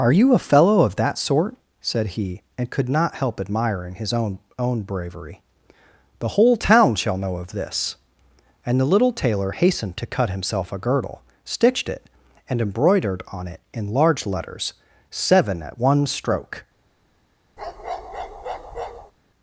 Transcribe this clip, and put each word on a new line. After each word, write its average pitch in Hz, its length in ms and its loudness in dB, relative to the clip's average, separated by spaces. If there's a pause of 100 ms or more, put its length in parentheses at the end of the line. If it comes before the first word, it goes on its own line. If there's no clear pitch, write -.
'Are 123 100 4
you 233 220 6
a 202 60 6
fellow 180 420 6
of 104 140 2
that 123 240 0
sort?' 151 380 0 (220)
said 110 380 -4
he, 92 240 -4 (160)
and 123 140 -4
could 123 180 -2
not 156 320 0
help 123 180 -2
admiring 98 540 -2
his 104 220 -6
own 107 260 -2 (180)
own 123 260 -2
bravery. 87 580 -8 (800)
'The - 180 -2
whole 233 180 6
town 202 400 4
shall 95 220 -2
know 95 180 -4
of 87 160 -10
this!' - 460 -6 (680)
And 127 140 2
the 135 120 2
little 240 200 4
tailor 98 400 0
hastened 113 480 0
to - 160 -8
cut 120 160 0
himself 95 420 -4
a 98 60 -8
girdle, 117 460 -2 (220)
stitched - 440 2
it, - 220 -8 (360)
and 120 140 -2
embroidered 110 600 2 (100)
on 90 140 -8
it 85 160 -12 (100)
in 104 220 -6
large 147 320 2
letters: - 480 -6 (340)
'Seven 107 540 2
at 67 180 -14
one 143 300 4
stroke! - 560 -4 (2750)